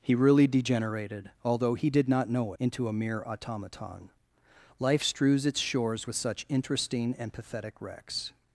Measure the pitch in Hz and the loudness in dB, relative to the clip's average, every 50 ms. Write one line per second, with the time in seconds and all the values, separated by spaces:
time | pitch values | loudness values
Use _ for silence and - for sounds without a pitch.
0 | _ - 123 120 131 139 143 143 143 135 131 131 120 127 127 113 110 110 110 110 | _ 2 2 4 6 6 8 8 6 6 4 2 2 2 0 0 0 -4 -4 -6
1 | 104 98 107 101 95 - _ _ - 117 120 113 123 120 120 - - 151 135 147 | -8 -8 -10 -12 -12 -16 _ _ -2 -2 0 2 2 0 0 2 0 4 4 4
2 | 135 131 131 131 123 107 117 127 117 104 87 - 127 123 - - 123 113 107 107 | 4 4 2 2 2 0 0 -2 -2 -4 -4 -2 -2 -2 0 0 -4 -2 -2 -2
3 | 113 113 110 107 110 117 110 - - 120 113 104 98 - - - 107 95 90 92 | -2 -2 -4 -4 -6 -8 -10 -8 -8 -8 -8 -8 -8 -12 -12 -12 -12 -12 -12 -14
4 | 92 92 _ _ _ _ _ _ _ _ _ - - _ _ _ 127 131 147 147 | -16 -20 _ _ _ _ _ _ _ _ _ -20 -20 _ _ _ 0 2 2 2
5 | - - - - 143 139 139 139 139 147 135 - - - - 131 117 113 113 110 | 0 -2 0 4 4 4 4 4 2 0 0 0 -4 0 0 0 0 0 -2 -4
6 | - - 113 - - 120 104 - - - 139 131 127 - 143 123 - - 131 120 | -6 -6 -6 -4 -4 -4 -4 -4 -6 -2 -2 -2 0 0 -2 -4 -2 -2 -2 -2
7 | 117 120 127 - 120 107 - - 113 - - 110 104 107 _ - - 95 90 - | -2 -2 -4 -4 -8 -8 -8 -12 -12 -10 -10 -8 -8 -10 _ -12 -12 -12 -12 -14
8 | - - - - - - _ _ _ _ | -14 -10 -10 -8 -8 -10 _ _ _ _